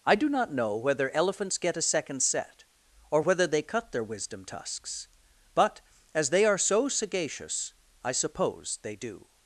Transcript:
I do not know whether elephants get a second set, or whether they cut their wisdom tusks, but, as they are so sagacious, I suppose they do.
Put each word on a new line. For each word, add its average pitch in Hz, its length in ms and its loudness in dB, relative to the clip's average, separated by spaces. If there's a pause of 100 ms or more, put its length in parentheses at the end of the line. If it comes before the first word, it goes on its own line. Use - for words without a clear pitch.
I 175 100 8
do 285 140 0
not 269 220 0
know 117 260 0
whether 131 340 0
elephants 185 460 0
get 170 200 -2
a 165 60 -2
second 147 400 -2
set, - 420 -4 (460)
or 151 100 4
whether 175 280 4
they 151 140 2
cut 226 300 -4
their 120 120 -2
wisdom 101 420 -8
tusks, - 680 -12 (460)
but, 202 260 2 (320)
as 151 180 2
they 196 140 6
are 202 140 4
so 233 300 2
sagacious, - 840 -4 (300)
I 127 100 -2
suppose 113 720 -2
they 107 120 -8
do. 101 340 -12 (160)